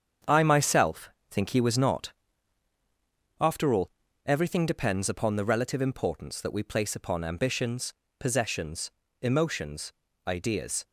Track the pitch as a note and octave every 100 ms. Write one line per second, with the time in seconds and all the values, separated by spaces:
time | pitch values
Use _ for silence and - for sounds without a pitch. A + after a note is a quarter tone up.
0 | _ _ - D3+ D#3+ D3 - D#3 F2 -
1 | - _ _ - F#2+ B2+ A#2+ A#2 C3 E2+
2 | - _ _ _ _ _ _ _ _ _
3 | _ _ _ _ D#3 - D#3 G#2+ F2 _
4 | _ _ - C#3+ F3 F3+ E3 E3 A#2 F#2+
5 | G2 G2+ A2 G#2 G2+ A2+ B2 C3+ C3+ -
6 | F2+ D#2+ D2 - - G#2 G#2+ A2+ G#2+ -
7 | - F2 E2 F2 C3 - A#2+ B2 - _
8 | _ _ C3 A#2+ A2 - D#2 D#2+ - _
9 | _ _ B2 C#3 E3 - D2 D2 - _
10 | _ _ - F2+ A2+ G2 A#1 - -